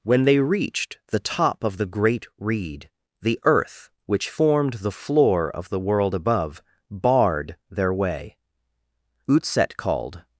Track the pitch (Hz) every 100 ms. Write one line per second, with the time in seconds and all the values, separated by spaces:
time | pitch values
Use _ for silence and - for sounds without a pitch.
0 | 104 127 135 139 139 202 147 - - -
1 | _ 107 - - 156 - 113 92 98 98
2 | 107 120 - _ 101 110 85 71 - _
3 | _ _ 110 117 - 135 - - - _
4 | - 101 - - 156 147 143 117 98 -
5 | - 147 131 90 80 - 87 95 95 104
6 | 101 90 92 113 78 73 _ _ _ 101
7 | 123 131 101 76 73 82 _ 104 92 95
8 | 95 80 - _ _ _ _ _ _ _
9 | _ _ - 147 - 123 - - - 73
10 | 58 87 _